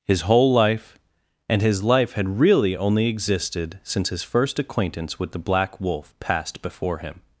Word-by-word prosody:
His 95 Hz, -4 st, +3 dB
whole 120 Hz, +8 st, +5 dB
life 110 Hz, -2 st, +2 dB, 0.5 s
and 110 Hz, -3 st, +2 dB
his 105 Hz, -3 st, +1 dB
life 125 Hz, +1 st, +3 dB
had 95 Hz, 0 st, -3 dB
really 100 Hz, -, +5 dB
only 105 Hz, +4 st, +1 dB
existed 95 Hz, -5 st, -3 dB
since 95 Hz, -1 st, -2 dB
his 90 Hz, -1 st, -5 dB
first 130 Hz, +3 st, 0 dB
acquaintance 90 Hz, -, -4 dB
with -, -, -5 dB
the -, -, -8 dB
black 95 Hz, +2 st, -1 dB
wolf 85 Hz, -6 st, -5 dB
passed -, -, -4 dB
before -, -, -5 dB
him. -, -, -12 dB
100 Hz, 170 wpm, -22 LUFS, 95-115 Hz, 0.5 s, whole